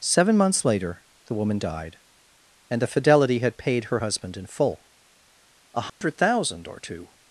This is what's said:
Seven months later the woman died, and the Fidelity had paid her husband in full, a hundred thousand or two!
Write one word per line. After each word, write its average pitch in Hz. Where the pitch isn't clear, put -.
Seven 190
months 190
later 92
the 117
woman 107
died, 80
and 117
the 123
Fidelity 139
had 120
paid 120
her 117
husband 101
in 95
full, -
a 117
hundred -
thousand 175
or 90
two! -